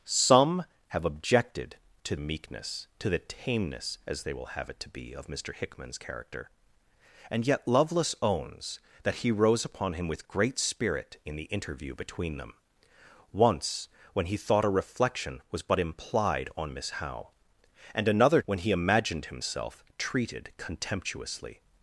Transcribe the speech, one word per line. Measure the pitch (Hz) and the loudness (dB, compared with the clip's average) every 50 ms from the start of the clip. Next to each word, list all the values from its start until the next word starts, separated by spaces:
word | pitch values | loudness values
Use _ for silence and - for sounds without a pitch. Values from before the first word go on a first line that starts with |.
| _ | _
Some | - - - - - 135 127 139 156 175 180 170 _ _ _ _ _ | -2 0 2 8 10 10 10 10 6 2 -2 -6 _ _ _ _ _
have | - 85 82 | -4 -2 -2
objected | 82 73 76 - - 120 120 120 - _ 73 60 - - _ _ _ _ _ _ | -2 -4 -4 2 4 4 4 4 2 _ -12 -12 -12 -16 _ _ _ _ _ _
to | - - 71 | -6 -6 -4
meekness, | 73 76 78 78 - - 62 52 - - - - - _ _ _ | -4 -4 -4 -6 -6 -12 -12 -10 -10 -10 -10 -10 -12 _ _ _
to | - 104 | -2 0
the | 87 80 | 0 0
tameness, | - - - - - 131 123 113 98 76 64 58 - - - - _ | -2 -8 -16 -8 -4 -2 0 0 0 -2 -4 -6 -8 -10 -10 -10 _
as | - 80 - - | -8 -8 -6 -6
they | 80 | -6
will | 69 62 64 - - | -6 -6 -8 -8 -8
have | 67 67 67 | -8 -8 -8
it | 67 _ | -10 _
to | - 69 | -14 -14
be, | - 64 62 60 | -12 -12 -12 -12
of | 64 69 69 - | -12 -12 -10 -10
Mister | 73 69 - - | -10 -10 -8 -10
Hickman's | - - - - - - 67 62 - - | -8 -8 -8 -8 -8 -14 -12 -12 -12 -14
character. | - - 65 60 62 _ - 62 62 - _ _ _ _ _ _ _ _ _ _ _ - - - - - | -12 -10 -10 -10 -12 _ -12 -12 -12 -12 _ _ _ _ _ _ _ _ _ _ _ -20 -20 -20 -10 -4
And | - 117 113 | -2 0 2
yet | 131 135 - _ | 2 0 0 _
Lovelace | 123 120 131 156 160 170 175 156 - - _ | 4 4 4 4 4 2 0 0 0 -2 _
owns, | - 107 98 78 64 - - - - - - - _ _ - - - | 2 2 2 0 -2 -8 -12 -12 -12 -12 -12 -12 _ _ -20 -4 -2
that | 101 - | -2 -2
he | - - 120 | 2 0 0
rose | 113 101 110 110 117 113 - | 4 6 6 6 6 4 0
upon | - - - 98 92 | -6 -4 -4 -4 -2
him | 82 85 90 82 | -2 -2 -2 -4
with | 78 - - | -4 -6 -8
great | - - 92 104 131 135 - | -6 0 0 0 2 0 -2
spirit | - - - _ 120 98 78 65 - _ - - _ | -4 -4 -2 _ -2 0 0 -2 -6 _ -18 -14 _
in | 76 76 | -8 -8
the | 76 76 | -8 -6
interview | - 101 104 - - 76 67 71 67 64 | -4 -6 -6 -4 -6 -8 -8 -8 -10 -8
between | - - - - - 90 82 76 64 | -8 -10 -10 -6 -4 -4 -4 -4 -6
them; | 57 57 - _ _ _ _ _ _ _ _ - - - - - - _ | -10 -12 -16 _ _ _ _ _ _ _ _ -20 -20 -20 -20 -20 -20 _
once, | - 95 113 117 95 85 - - - - - _ _ _ - - _ | 4 6 6 6 6 2 -4 -6 -6 -8 -10 _ _ _ -20 -4 _
when | 98 87 | -2 -2
he | 85 101 | 0 -4
thought | 101 - - 110 104 107 | -6 2 4 4 6 6
a | 104 | 4
reflection | 95 92 - - - - 123 123 - - - 73 65 65 _ _ | 4 2 0 0 0 0 0 0 0 -4 -8 -8 -10 -12 _ _
was | - 82 | -8 -8
but | - - 98 92 | 0 2 2 2
implied | 87 82 80 - - - - 110 107 95 78 65 67 - - | 2 -2 -4 -10 -10 0 0 2 2 2 0 0 -4 -6 -6
on | - 80 76 | -6 -6 -6
Miss | 65 65 - - - - | -6 -8 -10 -8 -8 -6
Howe; | 85 69 62 58 - - _ _ _ _ _ _ _ _ _ _ - - - | -8 -6 -8 -10 -12 -14 _ _ _ _ _ _ _ _ _ _ -20 -6 -4
and | 113 104 110 | 0 2 4
another | 104 107 120 143 165 143 - | 6 8 6 8 6 4 4
when | - 101 90 | 2 -2 0
he | 85 110 98 | 2 2 2
imagined | 87 87 92 104 113 110 - 87 78 71 | 2 4 4 4 4 2 0 -6 -6 -6
himself | - 71 64 - - - 65 58 57 - - - _ _ | -8 -10 -10 -8 -6 -6 -6 -6 -8 -10 -14 -20 _ _
treated | - - - - 131 117 - - 62 - - _ | -8 -6 -2 0 -2 -2 -2 -6 -12 -14 -14 _
contemptuously. | - - - 80 - - - 107 92 - - - 65 58 - - - - 57 - _ _ _ _ _ | -14 -10 -10 -8 -8 -4 -4 -4 -4 -4 -6 -8 -8 -10 -10 -10 -10 -12 -14 -14 _ _ _ _ _